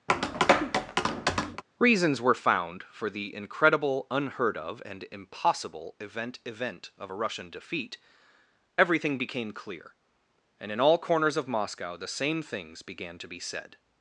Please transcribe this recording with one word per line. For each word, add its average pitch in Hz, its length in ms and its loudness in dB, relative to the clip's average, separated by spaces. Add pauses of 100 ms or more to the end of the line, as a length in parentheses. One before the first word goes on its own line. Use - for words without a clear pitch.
(1800)
Reasons 180 420 6
were 120 140 6
found 92 560 2
for - 180 -6
the 101 240 -6
incredible, 143 800 2
unheard 123 480 0
of, 85 260 -8
and 95 280 -10
impossible 92 880 -2
event 113 440 -8
event 113 540 -8
of 98 140 -10
a 95 40 -6
Russian 104 360 -4
defeat, - 480 -8 (800)
everything 160 400 4
became 117 320 -6
clear, - 440 -12 (640)
and 101 120 -10
in 107 100 -2
all 156 160 6
corners 156 400 0
of 135 100 -4
Moscow 98 480 -4
the 90 120 -10
same 156 340 -2
things 85 400 -10
began 87 380 -12
to - 80 -12
be 85 120 -12
said. - 380 -10 (240)